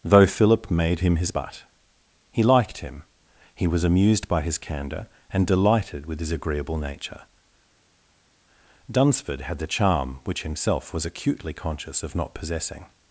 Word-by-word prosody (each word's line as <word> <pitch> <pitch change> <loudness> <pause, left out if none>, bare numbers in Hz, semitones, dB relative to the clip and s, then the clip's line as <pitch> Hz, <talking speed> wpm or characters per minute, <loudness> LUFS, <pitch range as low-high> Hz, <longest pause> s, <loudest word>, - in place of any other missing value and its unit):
Though 100 -1 +9
Philip 110 +1 +3
made 85 0 +1
him 90 -2 +3
his 90 +1 -1
butt, - - -6 0.7
he 115 - +1
liked 125 -2 +4
him; - - -12 0.5
he - - -1
was 85 0 +1
amused 95 +4 +4
by 85 -3 +1
his 80 -1 -1
candour 70 -3 -8 0.2
and 95 -1 +1
delighted 95 -6 +2
with 80 -1 -7
his 80 0 -4
agreeable 80 0 -3
nature: 70 -2 -8 1.7
Dunsford 135 0 +2
had - - -7
the - - -5
charm 70 -9 +1
which - - -4
himself 75 -1 -2
was 80 0 -2
acutely 85 - -4
conscious 80 -2 -5
of - - -9
not - - -4
possessing. 80 0 -6
85 Hz, 150 wpm, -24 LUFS, 80-100 Hz, 1.7 s, Though